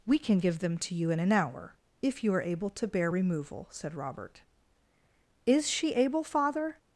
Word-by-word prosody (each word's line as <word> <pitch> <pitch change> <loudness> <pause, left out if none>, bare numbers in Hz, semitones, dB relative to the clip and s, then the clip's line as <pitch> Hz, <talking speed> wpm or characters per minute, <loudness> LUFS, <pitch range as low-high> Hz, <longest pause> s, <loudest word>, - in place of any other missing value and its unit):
"We 275 +6 +5
can 215 -10 +3
give 175 -3 +1
them 170 -1 -1
to 180 - -4
you 165 -1 0
in 165 - 0
an 180 +5 +2
hour, 210 - +1 0.3
if 270 -1 -1
you 210 -3 +3
are 185 - +2
able 175 +3 -3
to 230 +3 -4
bear 180 -4 0
removal," 170 -5 -2
said - - -9
Robert. - - -10 1.0
"Is 285 +5 +5
she 320 +3 +1
able, 270 +6 +3
father?" 310 +2 -1
205 Hz, 190 wpm, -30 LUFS, 175-280 Hz, 1.0 s, We